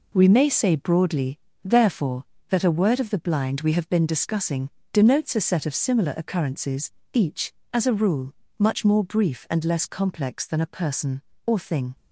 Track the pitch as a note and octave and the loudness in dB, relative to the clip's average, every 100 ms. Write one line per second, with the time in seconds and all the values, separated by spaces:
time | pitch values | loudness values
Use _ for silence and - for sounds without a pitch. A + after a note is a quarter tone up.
0 | _ F#3+ F#3 A3+ C#4+ B3+ G3 D3+ - F3 | _ 4 6 6 4 2 0 0 2 2
1 | F3+ D3+ C3 C#3 _ _ F#3+ A#3+ A3 - | 2 0 -4 -6 _ _ 0 2 2 0
2 | C#3 B2+ - - _ F3+ F#3 D#3+ G3 B3+ | -4 -4 -10 -20 _ 0 2 2 0 0
3 | A3 F3+ - D3+ C3 C#3 D#3 D#3+ E3 E3+ | -2 -4 -2 -2 -2 -2 0 -2 0 0
4 | D#3+ D#3+ - G#3+ - C3+ C3+ _ _ G#3+ | 0 -2 -4 -4 -4 -4 -6 _ _ 4
5 | A3 C#4+ - A3+ - E3 D3+ - - B3 | 4 4 0 -4 -2 -2 -2 -4 -2 0
6 | E3 - - F#3 C#3+ C#3 C#3+ C3+ - - | 0 -4 -6 -4 -4 -4 -6 -6 -8 -16
7 | _ B3+ E3+ - - _ _ A#3+ C4 G#3 | _ -2 -2 -2 -12 _ _ -2 -2 0
8 | G#3+ C#3+ C3 - - _ G#3 - G#3 G#3 | 0 -2 -6 -14 -20 _ 0 2 2 2
9 | F#3 G#3+ F#3+ B2+ - E3 E3 E3+ - - | 0 0 0 -2 -4 -2 -2 -4 -4 -4
10 | G3 - C3 - - D#3 D#3+ - D#3+ C3 | -4 -2 -6 -6 -6 -4 -4 -4 -4 -2
11 | C#3 C3 _ - - G#3+ - D3+ B2+ C3 | -4 -6 _ -10 -2 -2 -2 -4 -4 -10
12 | _ | _